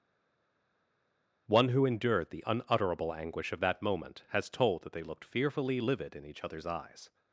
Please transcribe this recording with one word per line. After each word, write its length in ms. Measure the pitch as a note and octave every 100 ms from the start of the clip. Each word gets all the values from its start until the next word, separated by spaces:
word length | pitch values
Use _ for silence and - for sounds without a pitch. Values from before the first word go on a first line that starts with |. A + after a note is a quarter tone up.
| _ _ _ _ _ _ _ _ _ _ _ _ _ _ -
One 220 | G#2+ B2+
who 160 | B2+
endured 460 | C3+ A2+ A#2+ G#2 D#2+
the 120 | E2 A2+
unutterable 680 | A2+ - A#2 G2 E2 E2
anguish 380 | D#2+ D#2+ E2+ -
of 80 | E2+
that 200 | F#2 F#2
moment 440 | G#2 F#2 C2+ - -
has 200 | G#2+ -
told 340 | - A#2+ E2+
that 100 | -
they 100 | E2+
looked 220 | D#2+ D#2 -
fearfully 560 | A#2 C#3+ D3+ C3 B2+
livid 340 | C3+ C3+ D2 -
in 100 | D2
each 160 | D2
other's 240 | F2 D#2+ E2
eyes. 440 | E2+ - - - _ _